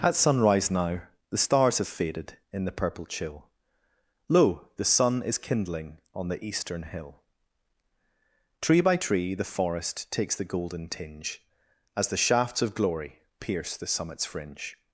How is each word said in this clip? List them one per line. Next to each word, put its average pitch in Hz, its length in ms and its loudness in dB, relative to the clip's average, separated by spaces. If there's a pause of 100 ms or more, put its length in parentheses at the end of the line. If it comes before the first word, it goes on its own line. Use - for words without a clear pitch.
At 87 120 4
Sunrise 107 560 6
Now 87 300 0 (280)
the - 80 -2
stars 135 400 4
have 101 100 0
faded 80 520 -6 (160)
In 95 100 -2
the 90 80 -2
purple 85 340 -4
chill, 73 440 -10 (800)
Lo, 139 480 4
the 101 80 -2
sun 123 360 2
is - 160 -2
kindling 85 600 -4 (160)
On 90 160 -4
the 87 120 -4
eastern 92 420 -6
hill. 78 360 -10 (1400)
Tree 165 180 6
by 180 160 4
tree 95 380 0
the 95 180 -4
forest 85 580 -4
Takes - 260 -2
the 95 100 -6
golden 87 420 -6
tinge, 78 560 -12 (540)
As 104 100 0
the 95 100 -2
shafts 120 440 2
of 107 120 -2
glory 82 460 -2 (200)
Pierce - 360 -4
the 87 120 -10
summit's 80 360 -4
fringe. - 560 -10 (140)